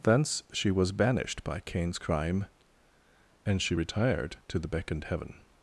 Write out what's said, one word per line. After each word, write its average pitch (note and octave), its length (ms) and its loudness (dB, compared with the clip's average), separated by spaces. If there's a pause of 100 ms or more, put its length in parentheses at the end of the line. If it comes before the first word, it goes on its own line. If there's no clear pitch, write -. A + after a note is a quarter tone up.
Thence B2+ 480 4
she - 200 0
was F#2 200 4
banished G2+ 520 0
by D2 160 -4
Cain's F2 400 -4
crime, E2+ 480 0 (960)
and G2 160 2
she - 140 0
retired E2+ 640 0 (120)
to F2 100 -2
the D#2+ 100 -4
beckoned D#2+ 360 -4
heaven. - 360 -6 (220)